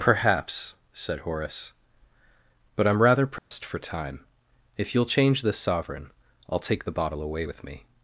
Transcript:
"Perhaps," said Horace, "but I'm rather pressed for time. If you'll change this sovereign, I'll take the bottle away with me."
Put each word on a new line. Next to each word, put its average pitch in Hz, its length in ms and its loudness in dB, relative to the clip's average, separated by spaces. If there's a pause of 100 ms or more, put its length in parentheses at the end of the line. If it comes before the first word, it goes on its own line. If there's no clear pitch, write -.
"Perhaps," 104 720 2 (200)
said - 260 -4
Horace, 78 540 -6 (1000)
"but 104 120 2
I'm 104 160 4
rather 127 240 6
pressed - 360 -4
for - 140 -8
time. 73 480 -8 (500)
If - 200 -4
you'll 120 100 4
change 135 380 2
this 107 160 2
sovereign, 80 500 -2 (400)
I'll 90 80 -2
take - 280 -2
the 85 120 -4
bottle 78 240 -2
away 78 240 -4
with - 220 -10
me." 71 240 -14 (140)